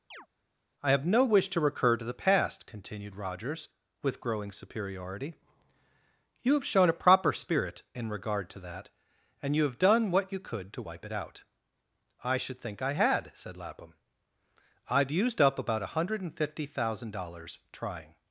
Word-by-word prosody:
"I 135 Hz, -, +4 dB
have 140 Hz, +2 st, +3 dB
no 235 Hz, +8 st, +5 dB
wish 200 Hz, -5 st, +5 dB
to 175 Hz, -, 0 dB
recur 130 Hz, -6 st, +3 dB
to 115 Hz, -, -9 dB
the 125 Hz, -, -4 dB
past," 195 Hz, 0 st, +2 dB
continued 105 Hz, -2 st, -10 dB
Rogers, 110 Hz, -, -5 dB, 0.3 s
with 135 Hz, -2 st, -1 dB
growing 105 Hz, -4 st, -3 dB
superiority. 100 Hz, -, -7 dB, 1.1 s
"You 270 Hz, +4 st, +5 dB
have 285 Hz, -, 0 dB
shown 190 Hz, -4 st, +6 dB
a 165 Hz, -, 0 dB
proper 185 Hz, +1 st, +8 dB
spirit 165 Hz, -5 st, -1 dB
in 115 Hz, -3 st, -5 dB
regard 105 Hz, -2 st, -3 dB
to 100 Hz, -, -12 dB
that, 90 Hz, +2 st, -11 dB, 0.5 s
and 140 Hz, +1 st, -1 dB
you 155 Hz, -, +4 dB
have 135 Hz, -5 st, -1 dB
done 215 Hz, +2 st, +5 dB
what 190 Hz, +2 st, +2 dB
you 190 Hz, -, -3 dB
could 105 Hz, -, -8 dB
to -, -, -7 dB
wipe -, -, -10 dB
it -, -, -10 dB
out." -, -, -7 dB, 0.8 s
"I 130 Hz, +1 st, +2 dB
should 130 Hz, -1 st, -4 dB
think 120 Hz, -2 st, -8 dB
I 135 Hz, +2 st, 0 dB
had," -, -, +2 dB
said -, -, -12 dB
Lapham. -, -, -12 dB, 0.9 s
"I've 140 Hz, +2 st, +3 dB
used 215 Hz, +3 st, +2 dB
up 135 Hz, -1 st, +6 dB
about 110 Hz, -2 st, -1 dB
a 95 Hz, -, -6 dB
hundred 185 Hz, +6 st, -1 dB
and 170 Hz, -4 st, -8 dB
fifty 150 Hz, 0 st, -2 dB
thousand 115 Hz, -5 st, -3 dB
dollars 85 Hz, -4 st, -8 dB, 0.2 s
trying." -, -, -8 dB
135 Hz, 175 wpm, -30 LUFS, 105-170 Hz, 1.1 s, proper